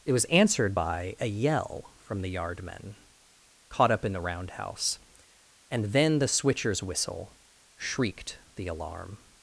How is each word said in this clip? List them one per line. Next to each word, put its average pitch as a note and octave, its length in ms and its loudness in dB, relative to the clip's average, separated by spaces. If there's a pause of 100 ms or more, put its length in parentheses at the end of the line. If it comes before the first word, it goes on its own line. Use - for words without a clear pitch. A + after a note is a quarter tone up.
It C#3+ 100 2
was B2 120 4
answered E3 500 4
by F2 460 -2
a B2+ 80 -2
yell A#2 640 -2 (120)
from G2 180 -4
the F#2 120 -4
yardmen, F2 600 -6 (720)
caught A#2+ 240 4
up G#2+ 140 2
in G2+ 80 -2
the F#2 80 -4
roundhouse, F2 800 -6 (720)
and A#2 160 -2
then D3 340 4
the C3+ 80 4
switcher's B2 540 2
whistle F2+ 520 -6 (420)
shrieked - 640 -4 (160)
the F#2+ 120 -8
alarm. E2+ 520 -10 (240)